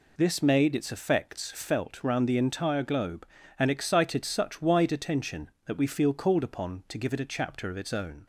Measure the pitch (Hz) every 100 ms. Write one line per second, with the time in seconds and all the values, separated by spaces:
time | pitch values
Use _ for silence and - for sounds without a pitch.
0 | _ - 170 - 147 139 151 131 - -
1 | - 123 - - - - - 135 87 -
2 | 131 123 123 123 127 - 165 143 131 143
3 | 95 85 - - - - 160 139 - 180
4 | 165 135 - - - - 156 170 170 147
5 | - 147 - 80 76 _ - 120 139 -
6 | 147 139 185 180 123 - 90 92 - 113
7 | 123 131 135 - 135 - 98 95 98 110
8 | 90 73